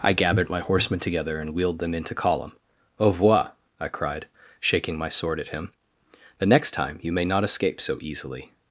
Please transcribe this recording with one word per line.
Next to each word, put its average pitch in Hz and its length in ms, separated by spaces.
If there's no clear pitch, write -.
I 101 100
gathered 90 360
my 90 100
horsemen 92 400
together 80 380
and 78 160
wheeled 87 260
them 85 140
into 82 220
column. 78 380
'Au 107 120
revoir,' 95 400
I 78 80
cried, 73 380
shaking 80 380
my 80 120
sword 80 300
at 73 100
him. 78 220
'The 95 80
next 123 240
time - 300
you 85 100
may 87 140
not 95 180
escape 98 360
so 67 220
easily.' 67 500